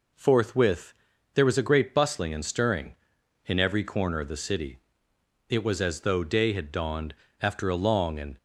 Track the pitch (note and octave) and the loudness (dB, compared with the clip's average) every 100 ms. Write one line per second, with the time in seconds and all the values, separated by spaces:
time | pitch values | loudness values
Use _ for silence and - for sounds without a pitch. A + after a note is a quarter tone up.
0 | _ _ - B2+ G#2 B2+ A2+ F2 - _ | _ _ 4 4 4 2 2 2 -8 _
1 | _ _ _ - C3+ B2+ A2+ C#3+ B2+ D3 | _ _ _ 2 2 2 2 2 4 0
2 | D3 - E2 D#2 - - A#2+ F2+ C2 - | 0 -2 -4 -4 -6 -2 0 -2 -6 -18
3 | _ _ _ _ - F#2 F#2+ G#2 G2 G#2+ | _ _ _ _ -4 0 2 0 -4 -2
4 | F#2 D#2+ D2 D2+ - G2 C#2+ C2+ _ _ | -2 -2 -6 -8 -4 -4 -4 -10 _ _
5 | _ _ _ _ _ A#2 G#2+ F#2 F#2 D#2+ | _ _ _ _ _ -2 0 0 -2 -2
6 | G#2 F#2 D#2+ A2 A2+ G2 D2+ F2 D#2+ D#2+ | -2 0 0 0 0 -2 -6 -4 -4 -4
7 | D#2 - _ _ G#2 - G2 F2+ G2+ G#2+ | -8 -12 _ _ -4 -2 -2 0 2 2
8 | E2+ D2+ D2 C#2 | 0 -4 -10 -12